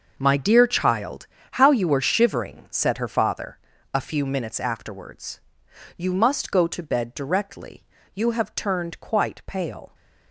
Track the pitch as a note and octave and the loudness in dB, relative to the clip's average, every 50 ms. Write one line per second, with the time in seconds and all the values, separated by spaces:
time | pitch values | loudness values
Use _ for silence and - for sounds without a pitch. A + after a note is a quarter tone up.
0 | _ _ _ - C3+ C#3 C#3 C#3+ C3+ G3 A3 A#3+ B3 A#3+ - - - C3 A#2 A2 | _ _ _ 0 2 2 2 2 2 6 6 6 6 6 2 2 2 2 2 2
1 | G2+ E2+ C#2+ - - _ _ _ - _ - - C4 D4 D4 A3+ F#3 E3 C#3+ C3+ | -4 -8 -10 -12 -14 _ _ _ -20 _ 2 4 6 6 6 4 4 2 2 2
2 | C3 - - - A#3 A3+ D3+ B2 G#2 - - - - - - - - C#3 A#2+ - | 2 0 2 4 2 2 2 -2 -4 -4 -10 -18 -18 -10 -6 0 0 0 0 0
3 | B2+ A2+ - B2+ A2 G#2+ F#2 - - - - _ _ _ _ _ _ _ - C3+ | -4 -2 2 2 2 2 0 -2 -8 -12 -12 _ _ _ _ _ _ _ -4 -4
4 | - - D#3+ D3 C#3+ C3+ C3+ C3+ A#2+ A2 - - - B2 A2+ - - - G2 F#2+ | -4 -2 -4 -2 -2 0 -2 -4 -4 -6 -6 -4 -4 -4 -4 -4 -8 -12 -12 -12
5 | F2+ - A#1+ _ - - - _ _ _ _ _ _ _ _ - - - - - | -12 -14 -16 _ -14 -14 -14 _ _ _ _ _ _ _ _ -20 -20 -20 -12 -6
6 | E3+ F#3 F3+ F#3 G#3+ G3+ F#3 - - - - F#3 E3+ E3+ - - D#3+ - B2+ A#2+ | -4 -2 0 2 2 2 0 -2 -6 0 2 2 2 2 -2 -8 -4 -2 -2 -2
7 | A#2+ A#2+ - - C#3 C#3 F3 G3 G3+ _ - - - A1+ - - _ _ _ _ | -2 -4 -6 -10 -4 -2 -2 -2 -2 _ -12 -14 -14 -14 -14 -18 _ _ _ _
8 | _ _ _ F#3+ A3 A#3 A3+ A#3 G#3+ - _ - - G#3 F#3+ F3+ E3+ E3+ - - | _ _ _ -2 -2 -2 0 -2 -4 -4 _ -6 -2 -2 -2 -2 -4 -6 -8 -12
9 | - - - G#3 C#3 A2+ - - - - - F#3+ F3+ C#3 G2+ - - - _ _ | -8 -2 0 0 0 0 -4 -10 -14 -8 -4 -4 -4 -4 -6 -10 -16 -18 _ _
10 | _ _ _ _ _ _ | _ _ _ _ _ _